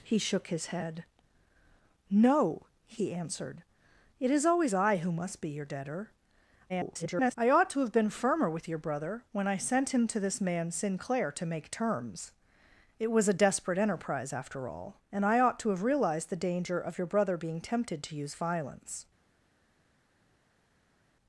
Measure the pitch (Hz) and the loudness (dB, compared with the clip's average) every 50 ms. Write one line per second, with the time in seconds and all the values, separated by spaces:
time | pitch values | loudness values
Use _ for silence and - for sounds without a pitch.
0 | - - 233 202 - - 208 185 - - 180 160 - - - 170 165 165 160 170 | -2 0 0 0 0 0 -2 -2 -2 -4 -6 -6 -4 -6 -6 -6 -6 -8 -10 -12
1 | 170 _ _ _ _ _ _ _ _ _ _ _ _ _ - _ _ _ _ _ | -16 _ _ _ _ _ _ _ _ _ _ _ _ _ -20 _ _ _ _ _
2 | _ _ 196 208 226 247 277 311 247 170 - - - _ _ _ _ _ - - | _ _ 6 6 8 8 8 6 4 2 0 -4 -12 _ _ _ _ _ -4 -4
3 | 196 127 165 175 165 - - - - 135 147 160 - _ _ _ _ _ _ _ | -4 -2 -2 -6 -6 -6 -8 -8 -8 -10 -12 -16 -20 _ _ _ _ _ _ _
4 | _ _ _ _ 277 240 285 294 277 339 339 349 330 254 196 185 190 214 214 175 | _ _ _ _ 0 2 2 4 4 4 4 4 2 2 2 2 4 4 2 2
5 | 156 185 170 165 170 185 - - - 160 143 147 147 143 156 139 135 147 151 180 | 0 -2 -2 -2 -4 -6 -8 -8 -8 -8 -6 -8 -8 -8 -8 -8 -8 -8 -8 -10
6 | 220 - _ _ _ _ _ _ _ _ _ _ _ _ 185 180 175 - - - | -10 -12 _ _ _ _ _ _ _ _ _ _ _ _ -4 -4 -4 -4 -6 -6
7 | 165 156 175 175 262 247 - - 233 240 277 330 370 370 - 277 269 220 - 233 | -6 -2 0 2 2 2 2 2 4 6 6 6 4 2 0 -2 -2 2 2 2
8 | 214 214 - - - 254 311 339 254 170 156 170 - - 165 156 - 165 147 147 | 2 2 -2 0 2 2 2 4 2 0 0 -4 -4 -6 -6 -4 -2 -4 -4 -2
9 | 156 165 208 240 - _ - 202 196 196 196 185 - - 247 262 277 - - 247 | -4 -6 -6 -8 -12 _ -4 -2 0 0 0 -2 0 2 2 2 2 2 2 2
10 | 233 220 - 214 196 196 190 - 196 180 175 170 165 170 170 - - 202 190 180 | 2 2 0 0 -2 -2 -2 0 -2 0 0 0 -2 -4 -4 -2 -2 -2 -2 -4
11 | - - 247 262 196 143 - - 180 165 165 160 - - - - 226 226 196 120 | -2 -2 0 0 0 -2 -4 -4 -6 -4 -4 -6 -8 -10 -6 -4 -2 -2 -2 -2
12 | 120 117 90 - - - _ _ _ _ _ _ _ _ - - _ _ _ _ | -4 -8 -10 -12 -14 -16 _ _ _ _ _ _ _ _ -20 -20 _ _ _ _
13 | 220 226 226 226 202 202 196 160 208 196 190 - - - 175 185 214 214 180 139 | -2 2 4 4 4 4 6 6 6 4 4 2 -2 -2 0 2 2 2 0 -2
14 | - - 151 131 117 139 143 123 131 - - 139 131 110 78 85 90 - - _ | -4 -4 -4 -4 -4 -4 -6 -6 -8 -8 -8 -8 -6 -6 -8 -8 -12 -12 -16 _
15 | _ _ - 202 202 202 220 247 254 240 - - - 220 196 175 196 247 294 294 | _ _ -2 0 2 4 4 6 4 4 2 0 -2 -2 0 0 0 0 2 2
16 | 226 175 151 165 - - 196 170 190 180 175 180 175 - 180 170 - 165 165 - | 2 2 0 -2 -4 -6 -4 -2 -2 -2 0 -2 -2 -2 -2 -2 -2 -4 -4 -4
17 | 180 165 - 208 202 190 180 165 170 160 160 165 - - 240 240 233 - 180 147 | -4 0 2 2 2 2 0 -2 -4 -6 -6 -6 -6 -2 -2 -2 -2 -4 -6 -8
18 | 147 - 160 147 143 143 - - 175 165 175 170 147 123 117 - _ - - - | -8 -8 -8 -8 -8 -8 -6 -4 -4 -2 -2 -2 -4 -6 -10 -14 _ -14 -14 -14
19 | - _ _ _ _ _ _ _ _ _ _ _ _ _ _ _ _ _ _ _ | -14 _ _ _ _ _ _ _ _ _ _ _ _ _ _ _ _ _ _ _
20 | _ _ _ _ _ _ _ _ _ _ _ _ _ _ _ _ _ _ _ _ | _ _ _ _ _ _ _ _ _ _ _ _ _ _ _ _ _ _ _ _
21 | _ _ _ _ _ | _ _ _ _ _